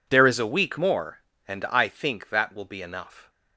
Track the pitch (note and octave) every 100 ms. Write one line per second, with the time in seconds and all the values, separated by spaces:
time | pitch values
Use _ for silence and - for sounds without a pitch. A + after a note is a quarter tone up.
0 | _ C3 C3 A#2+ A2 D#3 F3 - F#3+ A2
1 | D#2+ - _ _ - G2 - B2 A2 -
2 | D3+ G#2 - G#2+ G#2+ G2+ G2 G2 F2 F#2
3 | E2+ - - _ _